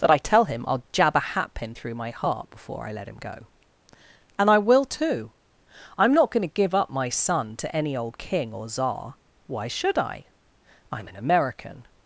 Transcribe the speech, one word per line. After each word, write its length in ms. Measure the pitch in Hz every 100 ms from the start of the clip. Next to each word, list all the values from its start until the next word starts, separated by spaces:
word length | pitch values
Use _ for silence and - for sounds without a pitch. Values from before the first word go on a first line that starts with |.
That 80 | -
I 80 | 147
tell 280 | - 220
him 200 | 202 120 -
I'll 160 | 127 -
jab 220 | - 160 147
a 40 |
hatpin 560 | - 196 - - 113
through 220 | 113 120 117
my 160 | 117
heart 380 | - 185 110 -
before 360 | - - 110 113
I 60 |
let 160 | 107 101
him 100 | 110
go. 280 | 110 123 117 _ _ _ _ - - _ _ -
And 120 | 202
I 80 | 214
will, 260 | 208 254
too! 460 | 269 - 320 160 113 _ _ _ _ - - -
I'm 140 | 214
not 180 | 302 262
going 120 | 233
to 60 | 175
give 260 | - 190
up 160 | 196 -
my 180 | 135 127
son 480 | - - 170 110 107
to 180 | 147
any 220 | 156 151 131
old 220 | 117 -
King 340 | - 180 117
or 160 | 107 113
Czar; 460 | 113 131 - 123 - _ _ -
why 220 | 113 113
should 280 | - 381 370
I? 280 | 120 - - _ _ _ _ _ _
I'm 160 | 117 90
an 80 | 101
American." 680 | 123 175 135 - 107 127 - _